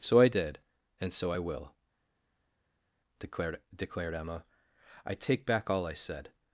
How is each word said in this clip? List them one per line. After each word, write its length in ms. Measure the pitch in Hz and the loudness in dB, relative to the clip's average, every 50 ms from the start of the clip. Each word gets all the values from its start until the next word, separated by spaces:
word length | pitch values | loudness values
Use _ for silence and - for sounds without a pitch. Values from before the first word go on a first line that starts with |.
| - | 2
"So 160 | - 117 120 | 6 8 8
I 100 | 123 123 | 8 8
did, 320 | 110 98 85 76 76 - _ _ _ _ _ _ _ _ | 6 2 -2 -2 -6 -10 _ _ _ _ _ _ _ _
and 120 | 95 92 | -6 -4
so 200 | - - 92 87 | -4 -2 -2 -2
I 80 | 87 90 | -2 -2
will," 360 | 87 85 78 80 80 - _ _ _ _ _ _ _ _ _ _ _ _ _ _ _ _ _ _ _ _ _ _ _ _ _ _ _ _ _ _ | -2 -4 -6 -6 -8 -14 _ _ _ _ _ _ _ _ _ _ _ _ _ _ _ _ _ _ _ _ _ _ _ _ _ _ _ _ _ _
declared 420 | - - - - 87 82 80 - _ _ - | -14 -10 -6 -4 -4 -4 -4 -8 _ _ -8
declared 400 | - 95 - - 90 87 82 82 | -8 -8 -6 -4 -6 -4 -4 -4
Emma, 300 | 80 80 82 82 82 - _ _ _ _ _ _ _ _ - - - - | -4 -4 -6 -8 -8 -10 _ _ _ _ _ _ _ _ -20 -20 -14 -8
"I 120 | - 98 | -8 -6
take 280 | - - - 135 131 - | -4 0 0 0 2 2
back 240 | - 113 110 - - | 0 0 0 2 0
all 160 | 98 95 90 | 0 0 0
I 100 | 82 80 | -2 -4
said. 360 | - - - 82 67 - - _ _ _ _ | -6 -6 -6 -6 -8 -10 -14 _ _ _ _